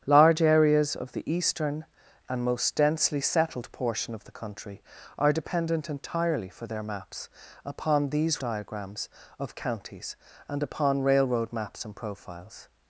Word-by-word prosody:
Large 155 +3 +9
areas 155 -2 +5
of 125 - -8
the - - -6
eastern. 155 -3 0 0.5
and 125 -1 -2
most 125 0 +1
densely 150 -1 +3
settled 160 -4 +1
portion 115 -2 -2
of 105 - -13
the - - -18
country 105 -2 -10 0.4
are 150 +1 +4
dependent 165 0 -2
entirely 155 - -2
for 115 - -11
their 110 -1 -5
maps 100 -3 -8 0.4
upon 145 -2 0
these 150 +1 +1
diagrams 105 -4 -5 0.3
of - - -6
counties - - -6 0.3
and 145 0 -3
upon 140 -1 +1
railroad 135 -4 +3
maps 110 0 -5
and 105 -1 -11
profiles. 100 -2 -11
140 Hz, 140 wpm, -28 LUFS, 110-155 Hz, 0.5 s, Large